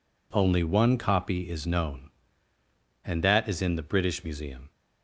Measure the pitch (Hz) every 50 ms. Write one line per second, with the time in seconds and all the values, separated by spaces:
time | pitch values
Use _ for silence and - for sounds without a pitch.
0 | _ _ _ _ _ _ - 107 95 92 90 90 85 80 87 104 117 120 127 120
1 | - - 101 92 - - 92 90 87 90 87 78 76 85 87 87 82 76 67 65
2 | 67 - _ _ _ _ _ _ _ _ _ _ _ _ _ _ _ _ _ _
3 | _ 104 87 82 80 98 101 110 110 - 92 85 95 90 85 80 78 - - 95
4 | 90 92 82 - - 82 76 73 78 71 65 64 67 73 _ _ _ _ _ _